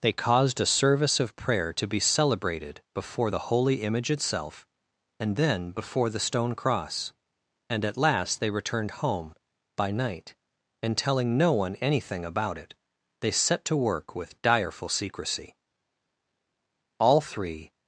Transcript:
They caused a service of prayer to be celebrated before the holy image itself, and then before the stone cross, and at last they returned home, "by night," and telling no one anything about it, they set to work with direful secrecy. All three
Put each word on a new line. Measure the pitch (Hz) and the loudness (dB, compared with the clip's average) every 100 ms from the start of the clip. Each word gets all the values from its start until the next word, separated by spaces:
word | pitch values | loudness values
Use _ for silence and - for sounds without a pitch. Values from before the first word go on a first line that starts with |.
They | 117 | 2
caused | - 120 123 135 - | 2 4 6 4 2
a | |
service | - - 135 139 147 - | 0 4 4 4 2 2
of | 123 | -2
prayer | - - 107 82 | -2 0 0 0
to | - | -2
be | 101 104 | -2 0
celebrated | - - 147 104 95 82 73 - _ | 2 2 2 2 -2 -4 -8 -14 _
before | - - - 113 | -8 -6 -2 0
the | 92 - | -2 0
holy | 117 131 135 | 2 2 0
image | 107 113 127 | 0 -2 -2
itself, | 147 - 90 76 - _ _ _ _ _ _ | -4 -2 -4 -6 -14 _ _ _ _ _ _
and | 110 | -2
then | 101 156 98 87 | 2 2 0 -4
before | 98 - 135 117 | -8 -4 0 0
the | 107 | 0
stone | - 123 120 | -2 -2 -2
cross, | 117 131 110 76 - - _ _ _ _ _ _ | -2 0 -2 -4 -8 -10 _ _ _ _ _ _
and | 110 | -2
at | 104 113 | -2 0
last | 151 110 90 - | 2 2 -2 -2
they | 110 | -2
returned | 104 - 113 107 - | -2 -4 -4 -4 -4
home, | 143 92 80 - _ _ _ | -4 -4 -6 -16 _ _ _
"by | - 98 | -4 -2
night," | 104 127 85 - - _ _ _ _ | 0 -4 -6 -14 -20 _ _ _ _
and | 113 110 | -2 0
telling | - 135 120 120 | 0 0 2 4
no | 170 | 4
one | 120 92 98 | 4 0 -2
anything | 131 143 - 92 | 0 0 -2 -6
about | 87 95 107 78 | -4 -2 -2 -4
it, | 78 - _ _ _ _ | -12 -20 _ _ _ _
they | 113 | -2
set | - - 175 | 0 0 0
to | - 156 | 0 0
work | 120 82 - | 2 0 -4
with | 87 82 - | -10 -10 -2
direful | 117 117 87 - 90 | 2 4 2 -6 -6
secrecy. | - 98 - - - 76 _ _ _ _ _ _ _ _ _ _ _ _ _ _ _ | -4 -4 -6 -6 -8 -10 _ _ _ _ _ _ _ _ _ _ _ _ _ _ _
All | 113 147 | 6 6
three | - - 90 80 80 _ | 2 -6 -6 -6 -12 _